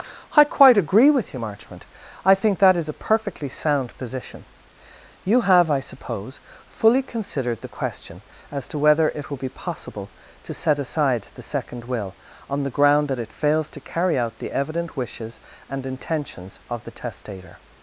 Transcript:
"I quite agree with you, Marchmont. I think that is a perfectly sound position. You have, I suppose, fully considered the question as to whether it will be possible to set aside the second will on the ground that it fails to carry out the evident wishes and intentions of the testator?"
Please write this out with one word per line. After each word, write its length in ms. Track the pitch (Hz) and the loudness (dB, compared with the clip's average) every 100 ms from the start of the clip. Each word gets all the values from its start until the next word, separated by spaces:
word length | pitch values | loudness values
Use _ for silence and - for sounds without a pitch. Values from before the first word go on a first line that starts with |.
| - - - | -16 -18 2
"I 100 | - | 4
quite 340 | 294 - 269 214 | 4 8 8 8
agree 340 | 151 202 277 | 4 6 6
with 220 | 285 - | 4 -2
you, 60 | 127 | -6
Marchmont. 500 | 110 101 - 90 - - - - | -6 -8 -12 -14 -14 -20 -20 -2
I 120 | 190 | 2
think 240 | 196 220 190 | 4 2 4
that 180 | 190 175 | 4 4
is 120 | 156 | -2
a 40 | |
perfectly 560 | - - 220 - - 135 | -6 0 0 0 -8 -6
sound 480 | - 156 143 123 - | -2 0 0 -2 -6
position. 480 | 120 127 - 82 - - _ _ - - - - | -6 -6 -8 -14 -16 -20 _ _ -20 -20 -20 -10
You 180 | 180 240 | 0 2
have, 280 | 190 180 165 | 4 4 4
I 100 | 143 | 0
suppose, 600 | - - - 107 110 - - - | -2 -8 -6 -4 -4 -10 -14 -20
fully 380 | - - 220 254 | -20 2 4 4
considered 580 | 262 233 202 147 120 113 | 0 -6 -2 -2 -2 -4
the 80 | 127 | -6
question 540 | - 127 - - 85 - - - | -4 -4 -4 -10 -14 -16 -20 -8
as 160 | 143 - | -8 -4
to 100 | 151 | 2
whether 300 | 151 151 156 | 2 2 0
it 200 | 147 - | -2 -8
will 80 | 139 | -4
be 120 | 131 | -6
possible 640 | - - 160 - 107 98 - - - | -4 -8 -6 -8 -8 -10 -14 -20 -14
to 100 | - | -6
set 260 | 151 165 143 | -2 0 0
aside 480 | 135 - 143 123 - | 0 0 2 0 -4
the 80 | - | -8
second 420 | - 139 - 123 | -4 -4 -4 -10
will 320 | 117 123 98 - - - - | -4 -4 -4 -10 -20 -20 -6
on 140 | 143 | -4
the 80 | 139 | -2
ground 380 | 135 143 147 143 | 2 4 4 2
that 100 | 127 | -4
it 140 | 113 | -4
fails 360 | - 147 156 151 | -2 0 2 -2
to 100 | 135 | -8
carry 360 | - 170 185 143 | -8 -2 0 0
out 220 | 117 - | -2 -4
the 120 | 123 | -4
evident 440 | 131 139 160 170 | -2 -2 -4 -4
wishes 460 | - 120 - 113 - - - - | -4 -6 -6 -8 -10 -16 -20 -8
and 160 | 139 | -6
intentions 760 | 131 131 - 160 143 - 92 - - | -4 -8 -4 -4 -4 -10 -12 -12 -8
of 140 | 120 | -8
the 60 | 113 | -8
testator?" 680 | - 120 - - 95 90 92 - - | -8 -6 -6 -8 -10 -12 -20 -20 -20